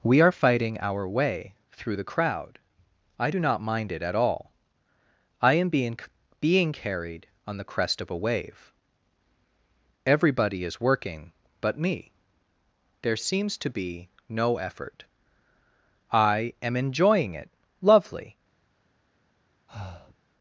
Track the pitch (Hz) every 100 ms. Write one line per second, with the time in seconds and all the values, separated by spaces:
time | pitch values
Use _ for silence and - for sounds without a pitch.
0 | 113 135 170 - 131 120 113 110 101 101
1 | 95 110 143 92 92 _ _ - - 98
2 | 95 - 165 87 71 - _ _ _ _
3 | _ - 123 180 156 117 107 113 107 80
4 | 85 101 120 85 - _ _ _ _ _
5 | _ _ _ _ 123 156 185 156 120 117
6 | - _ _ _ 151 185 165 147 107 92
7 | 85 85 - _ - 101 98 - 90 -
8 | 87 87 107 110 - - - _ _ _
9 | _ _ _ _ _ _ _ _ _ _
10 | 131 147 160 127 104 95 87 - 123 135
11 | 98 80 78 _ _ _ 107 143 175 135
12 | - _ _ _ _ _ _ _ _ _
13 | 120 113 - 190 202 - 139 110 90 87
14 | 90 _ _ 113 117 120 92 - - -
15 | - _ _ _ _ _ _ _ _ _
16 | _ 113 107 104 117 - 120 123 135 131
17 | 190 214 110 80 - _ _ _ 190 214
18 | - - - _ _ _ _ _ _ _
19 | _ _ _ _ _ _ _ 107 95 87
20 | - _ _ _